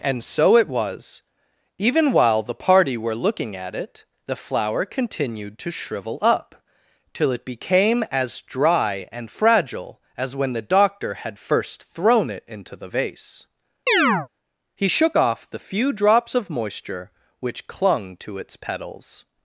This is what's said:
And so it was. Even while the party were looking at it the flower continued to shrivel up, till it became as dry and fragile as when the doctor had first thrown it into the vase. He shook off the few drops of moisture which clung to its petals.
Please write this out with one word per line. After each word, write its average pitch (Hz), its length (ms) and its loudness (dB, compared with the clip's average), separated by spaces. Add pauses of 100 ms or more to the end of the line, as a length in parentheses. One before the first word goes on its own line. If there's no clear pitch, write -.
And 131 220 -2
so 190 340 4
it 226 100 4
was. 107 540 -4 (560)
Even 262 340 2
while 117 320 4
the 117 120 -6
party 180 420 4
were 113 180 -2
looking 123 400 -2
at 92 200 -8
it 160 300 -10 (220)
the 131 80 -4
flower 117 500 -2
continued 113 720 -4
to - 120 -8
shrivel 110 520 -6
up, - 420 0 (480)
till 143 200 0
it 123 120 -4
became 196 580 0 (100)
as 131 300 -2
dry 127 680 0
and 117 180 -10
fragile 147 720 0 (160)
as 131 220 -4
when 135 160 -2
the 117 80 -2
doctor 180 540 2
had 104 220 -10
first - 460 0
thrown 196 460 2
it 98 180 -8
into 104 300 -14
the 98 100 -12
vase. 110 600 -4 (1300)
He 196 140 0
shook 311 280 4
off 123 340 2
the - 120 -10
few 240 320 -2
drops 214 420 4
of 214 160 0
moisture 101 640 -6 (260)
which - 300 -6
clung 113 480 0
to 98 240 -10
its - 180 -8
petals. - 680 -8 (200)